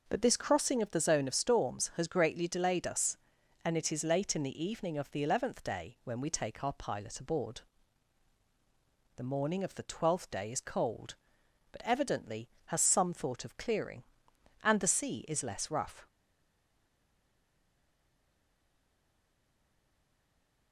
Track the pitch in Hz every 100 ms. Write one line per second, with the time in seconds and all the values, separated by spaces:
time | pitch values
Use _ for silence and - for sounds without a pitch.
0 | - 196 240 - - 294 - 262 214 170
1 | 170 151 135 - - 233 131 135 - -
2 | 165 185 160 165 175 180 180 180 - -
3 | - - _ _ _ _ 170 165 - 156
4 | 160 170 202 165 135 - 175 226 185 147
5 | 139 147 147 214 262 - - 98 85 -
6 | - 120 147 - 113 - 139 - - 104
7 | 104 - 131 160 110 131 - _ _ _
8 | _ _ _ _ _ _ _ _ _ _
9 | _ - 127 139 143 185 185 - - -
10 | 165 180 - 95 107 127 - 202 131 107
11 | - - _ _ _ _ _ - - 254
12 | 269 147 - 110 120 _ - 165 - 208
13 | 175 170 139 127 - - - 208 107 110
14 | - _ _ _ _ _ 214 214 202 -
15 | 277 127 - 151 127 98 - 147 98 -
16 | - _ _ _ _ _ _ _ _ _
17 | _ _ _ _ _ _ _ _ _ _
18 | _ _ _ _ _ _ _ _ _ _
19 | _ _ _ _ _ _ _ _ _ _
20 | _ _ _ _ _ _ _